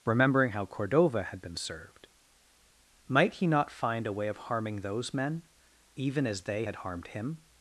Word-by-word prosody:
Remembering 130 +2 +6
how 100 -2 -3
Cordova 115 - +3
had 95 0 -9
been 85 -2 -12
served, - - -8 1.0
might - - +6
he 185 - 0
not 145 -2 +4
find 115 -1 -2
a 105 - -2
way 105 +1 -3
of 105 - -4
harming 110 -3 -3
those 100 +5 -4
men 145 +5 -2 0.5
even 140 0 0
as 100 -6 -3
they 105 +3 -2
had 105 -3 -4
harmed 90 -2 -8
him? 140 +9 -7
115 Hz, 175 wpm, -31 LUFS, 105-135 Hz, 1.0 s, Remembering